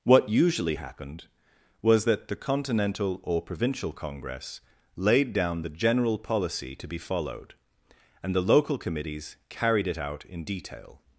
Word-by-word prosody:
What 130 -4 +8
usually 105 - +3
happened 75 +1 -10 0.6
was 110 0 +6
that 115 -3 +1
the - - -2
Continental 105 -9 -1
or 85 -1 0
provincial 125 +3 -3
Congress 70 -3 -9 0.3
laid 115 +8 +4
down 85 -2 0
the 85 - -5
general 115 +6 +2
policy 90 - -3
to - - -12
be 85 - -6
followed, 85 -3 -5 0.7
and 95 0 -3
the 95 - +4
local 145 - +5
committees 75 -5 -6
carried 110 -4 +2
it 90 -2 -2
out 75 -1 -6
in 85 -2 -10
detail. 95 +3 -9
95 Hz, 145 wpm, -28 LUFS, 80-115 Hz, 0.7 s, What